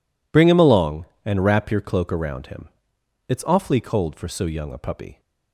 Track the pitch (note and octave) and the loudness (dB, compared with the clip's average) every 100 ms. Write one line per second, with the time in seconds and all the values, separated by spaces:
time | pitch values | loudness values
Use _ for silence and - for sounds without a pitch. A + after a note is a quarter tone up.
0 | _ _ _ D3+ E3+ F3 D#3+ G#2 D#2+ D2+ | _ _ _ 4 6 6 6 6 2 -6
1 | F2 _ A2 G2 G2 G#2 - G#2 - F#2+ | -14 _ -4 0 2 2 0 -6 -2 -4
2 | F2 F2 D#2 C2 - B1 - _ _ _ | -2 -6 -6 -8 -14 -16 -18 _ _ _
3 | _ _ - C3 - F#3 - C3 - A2 | _ _ -8 -6 -2 -2 0 -4 -2 -4
4 | E2 - F2 - F2 D#2 D2 B1+ - - | -4 -8 -14 -6 -6 -6 -10 -12 -12 -12
5 | G1+ - _ _ _ | -14 -20 _ _ _